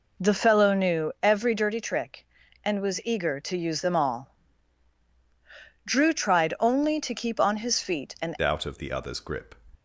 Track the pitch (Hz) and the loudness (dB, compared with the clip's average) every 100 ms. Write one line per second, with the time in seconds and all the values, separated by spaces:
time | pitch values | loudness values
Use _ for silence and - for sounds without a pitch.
0 | _ _ 185 202 233 214 202 196 190 165 | _ _ 0 4 4 6 6 4 2 0
1 | 156 - 208 208 233 214 214 226 - 170 | -2 0 2 2 2 0 -2 -2 -4 -4
2 | 120 - _ _ _ _ 208 202 196 185 | -6 -14 _ _ _ _ -4 -2 -2 -4
3 | 226 226 170 139 - 180 170 156 180 175 | -4 -2 -2 -4 -6 -4 -2 -2 0 0
4 | 139 120 127 _ _ _ _ _ _ _ | 0 -2 -12 _ _ _ _ _ _ _
5 | _ _ _ _ _ - - _ - 247 | _ _ _ _ _ -20 -20 _ -4 2
6 | 311 311 - 175 160 - 233 262 302 302 | 2 0 2 2 2 2 0 2 0 -2
7 | - 233 233 226 202 214 240 226 - 160 | -4 -6 -4 0 0 0 -2 -4 -2 -6
8 | 127 - - - 73 76 76 67 71 65 | -6 -8 -8 -2 -2 0 -6 -8 -6 -6
9 | 65 65 - 65 - - - - | -6 -10 -8 -10 -10 -20 -20 -20